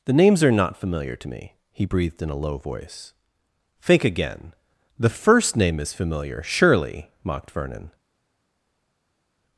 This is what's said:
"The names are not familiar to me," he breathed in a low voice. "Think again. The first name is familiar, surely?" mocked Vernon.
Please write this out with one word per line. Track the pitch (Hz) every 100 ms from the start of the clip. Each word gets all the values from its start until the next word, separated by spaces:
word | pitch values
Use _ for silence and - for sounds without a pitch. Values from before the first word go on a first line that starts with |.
"The | -
names | 135 196 190
are | 151
not | 107 92 -
familiar | 95 85 67
to | 60 67
me," | 57 - _ _
he | -
breathed | 98 92 85 -
in | 80
a | 71
low | 76 69
voice. | 71 57 - - - _ _ _ _ _ _ _
"Think | - -
again. | 127 87 71 50 82 _ _ _ _ -
The | 117
first | - - 240 - 117
name | 90 80
is | 73
familiar, | - 87 76 71 57
surely?" | - - 180 110 65 50 - _
mocked | 85 69 -
Vernon. | 82 67 57 62 _ _ _ _ _ _ _ _ _ _ _ _ _ _ _ _